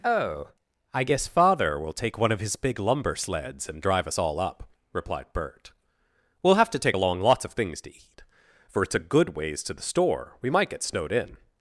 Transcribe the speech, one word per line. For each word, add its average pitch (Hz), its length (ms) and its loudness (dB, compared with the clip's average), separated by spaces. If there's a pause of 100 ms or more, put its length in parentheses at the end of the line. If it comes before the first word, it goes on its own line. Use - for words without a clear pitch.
"Oh, 117 460 -2 (440)
I 131 100 0
guess 139 240 0
father 147 520 4
will 80 140 -6
take - 240 -4
one 110 140 2
of 107 80 0
his 104 160 -4
big - 240 -4
lumber 107 360 0
sleds 90 540 -6
and 78 120 -12
drive 92 260 2
us 90 100 -4
all 80 220 -2
up," - 280 -6 (260)
replied 82 400 -6
Bert. - 380 -8 (720)
"We'll 190 120 8
have 220 160 4
to 147 80 -4
take 110 160 0
along 92 280 2
lots 120 240 4
of - 80 -12
things 92 300 -4
to 69 80 -16
eat, - 320 -20 (460)
for 101 140 0
it's - 120 -2
a 107 40 2
good 113 360 2
ways 76 280 -4
to - 100 -8
the - 80 -10
store, 120 600 -2
we 123 80 -2
might 185 200 2
get - 140 -10
snowed 82 280 -4
in." - 260 -2 (240)